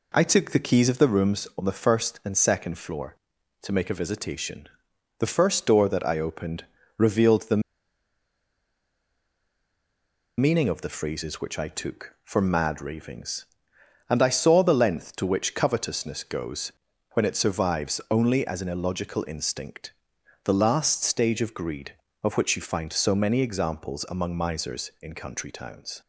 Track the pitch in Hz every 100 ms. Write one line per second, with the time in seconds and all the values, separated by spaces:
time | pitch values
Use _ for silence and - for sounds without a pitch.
0 | _ - 170 202 160 135 - 123 123 127
1 | 143 98 98 101 - - 95 - - 113
2 | - - 101 95 - 95 90 85 - 78
3 | 67 _ _ _ _ _ - 95 90 90
4 | 85 104 - 71 - - 76 _ _ _
5 | _ _ - - 190 - - 107 101 95
6 | - 80 80 - 85 82 - _ _ -
7 | 110 101 113 107 - 107 - _ _ _
8 | _ _ _ _ _ _ _ _ _ _
9 | _ _ _ _ _ _ _ _ _ _
10 | _ _ _ - 139 165 123 80 78 -
11 | 78 78 80 - - - 78 - - -
12 | - _ - 110 95 85 80 73 71 78
13 | - 62 - - - _ _ _ _ _
14 | _ 120 127 - 165 170 180 135 113 82
15 | - - 95 92 - - 143 117 - -
16 | 76 71 - 71 60 67 - _ _ _
17 | _ - 104 - 110 95 92 82 73 -
18 | - 113 117 131 - 87 92 90 90 92
19 | 101 110 - 78 - - 67 - - _
20 | _ _ _ _ - 98 107 143 - -
21 | - - 117 110 113 - 82 73 69 -
22 | _ _ 107 - - - - 82 80 -
23 | - 98 104 123 127 98 85 78 - 71
24 | - 90 87 85 85 80 67 62 - _
25 | 80 82 67 60 - - 62 50 - -